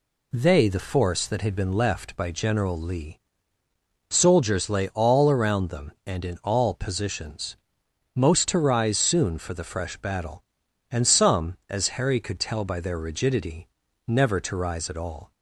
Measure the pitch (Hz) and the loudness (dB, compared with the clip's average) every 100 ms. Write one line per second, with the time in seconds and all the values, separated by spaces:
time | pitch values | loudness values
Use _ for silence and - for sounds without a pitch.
0 | _ _ _ 120 156 185 107 92 - 143 | _ _ _ 2 6 6 4 0 0 2
1 | 98 85 - 101 107 95 92 95 117 90 | 2 0 -4 -2 -2 -2 -2 2 0 -2
2 | - - 87 82 110 107 95 85 82 90 | -8 -8 -6 -2 -2 0 0 -2 -4 -6
3 | 78 - _ _ _ _ _ _ _ _ | -8 -16 _ _ _ _ _ _ _ _
4 | _ - 175 180 107 95 - 101 95 - | _ 4 6 6 4 0 0 -2 -2 0
5 | 117 131 147 135 107 104 90 76 73 _ | 4 6 4 4 2 0 -2 -6 -12 _
6 | - 92 87 87 101 117 117 - - 90 | -8 -6 -6 -6 -2 0 0 -2 -6 -4
7 | 101 - 76 73 - - _ _ _ _ | -4 -6 -12 -12 -12 -14 _ _ _ _
8 | _ - 135 180 - 180 143 120 110 104 | _ 2 4 4 2 2 2 2 2 0
9 | - 175 110 82 - 87 82 92 85 - | 2 2 2 -2 -8 -10 -8 -8 -8 -8
10 | 98 95 80 76 _ _ _ _ _ 120 | -6 -6 -8 -14 _ _ _ _ _ 0
11 | 123 - - 98 80 90 _ 101 - - | 2 4 4 2 -2 -10 _ -4 -4 -4
12 | 131 127 - 92 - 110 98 87 90 85 | -2 -2 -4 -8 -4 -4 -4 -4 -4 -4
13 | 80 80 131 127 85 80 - _ _ _ | -6 -2 0 0 -4 -12 -18 _ _ _
14 | - 117 135 95 - 92 90 85 - 80 | -2 2 2 2 -2 -4 -4 -4 -8 -8
15 | 85 80 - _ | -8 -10 -16 _